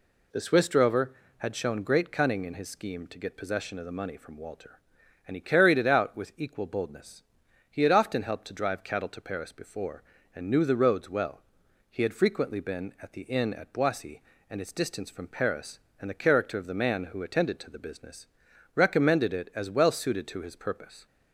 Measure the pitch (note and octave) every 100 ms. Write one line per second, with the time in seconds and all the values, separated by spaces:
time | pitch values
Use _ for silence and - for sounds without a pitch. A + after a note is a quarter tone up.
0 | _ _ _ A2+ - E3+ E3+ C#3+ B2 A#2+
1 | C3 - _ _ A2+ A2 B2 A2 G2 C#3+
2 | F3 - C#3+ G2+ F2+ F2+ F#2+ - G#2 F2
3 | E2 F2 F#2 - F#2+ G#2 - F#2+ E2+ F2+
4 | F#2+ D2 - D2+ D#2+ - - - _ _
5 | _ _ - F#2 - D#3 F#3 C#3 B2 C3+
6 | G2+ - F#2+ - D3 - F#2+ G2+ E2 D2
7 | - - _ _ _ _ _ - D3 F#3+
8 | A3 B2+ G#2 A2 - F#2+ G2+ F#2+ - G#2
9 | F#2+ - - F#2 D#2 - - G#2+ F#2 D2
10 | _ _ _ F2+ F2+ C3+ D3+ B2 B2+ G2
11 | F2 G2 E2 - _ _ _ _ _ -
12 | A2+ - G#3 G#3 C#3+ G#2 F#2+ F2+ G2 _
13 | - - F#2+ B2+ A2+ F#2+ - - C3+ B2
14 | D2+ C#2+ _ _ _ G#2 F#2+ - E3+ -
15 | F#2+ - F2+ - B2 D2 - - _ _
16 | G2+ F#2+ D#3+ C3+ - G#2+ F2+ F#2 A#2+ G2+
17 | F2 G2 F2 D#3+ E3+ - - D2+ D#2+ D2+
18 | D#2 - - _ _ - _ - F#3 D#3+
19 | C#3+ E3 A2+ F#2 F2 G#2+ G2 G#2+ D#3+ -
20 | C3+ G2 E2 F#2+ E2+ - - - - -
21 | _ _ _